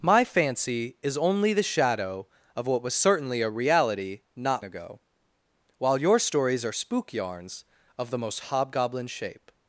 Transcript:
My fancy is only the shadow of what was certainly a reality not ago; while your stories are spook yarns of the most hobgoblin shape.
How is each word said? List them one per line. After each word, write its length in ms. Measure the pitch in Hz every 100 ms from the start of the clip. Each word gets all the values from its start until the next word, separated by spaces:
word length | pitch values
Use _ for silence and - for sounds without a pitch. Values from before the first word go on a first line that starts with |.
My 200 | 165 220
fancy 720 | 247 185 147 120 - 120 120 -
is 120 | 143
only 380 | 139 170 196 208
the 80 | 208
shadow 640 | 190 - 131 110 95 95 95 _ _
of 100 | -
what 160 | 123 123
was 140 | 123
certainly 460 | - 190 190 135 123
a 100 | 113
reality 720 | 110 131 165 123 101 95 98 _
not 300 | - 131 123
ago; 380 | 98 92 87 - _ _ _ _ _ _ _ _
while 180 | 131 135
your 220 | 156 226
stories 440 | - 151 127 127
are 100 | 117
spook 380 | - - 247 -
yarns 540 | 110 92 90 90 - _ _ _ -
of 140 | 120
the 80 | 123
most 220 | 113 -
hobgoblin 680 | - 135 135 131 123 127 120
shape. 440 | - 101 - - _